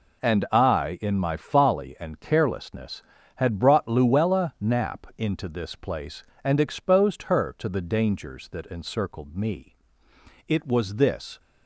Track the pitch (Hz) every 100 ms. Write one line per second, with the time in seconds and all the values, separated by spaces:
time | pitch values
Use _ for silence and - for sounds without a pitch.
0 | _ _ 120 107 98 117 131 95 73 90
1 | 104 98 87 78 - 143 139 78 67 -
2 | 80 78 - 156 143 64 - - 65 -
3 | _ _ _ - 127 101 127 147 - 117
4 | 123 135 175 190 170 _ 104 120 90 -
5 | - - 110 95 92 82 80 - - 80
6 | 73 - - _ 139 143 151 - - 190
7 | 202 - - 170 80 - 110 95 85 110
8 | 110 95 71 65 - 87 - 85 - -
9 | 95 - 71 85 110 76 - _ _ _
10 | _ _ - - - 160 151 120 98 104
11 | 131 73 - - _ _